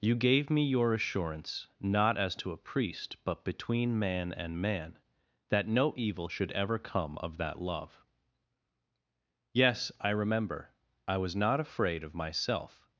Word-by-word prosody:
You 115 +3 +5
gave 130 +4 +5
me 150 -1 +4
your 120 -4 +4
assurance, 80 -7 -3
not 105 +3 +3
as 95 -2 +1
to - - -5
a - - -8
priest, - - -3
but - - -4
between 120 -1 0
man 90 -4 -1
and 85 0 -6
man, 90 -4 -2 0.5
that 105 0 +2
no 130 +7 +4
evil 105 -8 -2
should - - -3
ever 105 +3 0
come 80 -8 -3
of 85 -2 -7
that 80 -2 -4
love." 90 0 -6 1.5
"Yes, 125 -2 +5
I 100 - +2
remember. 105 +1 -1 0.4
I 95 0 +1
was 95 0 -2
not 110 +8 +3
afraid 85 - -1
of 75 -1 -11
myself. 80 -2 -3
105 Hz, 150 wpm, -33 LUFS, 85-115 Hz, 1.5 s, You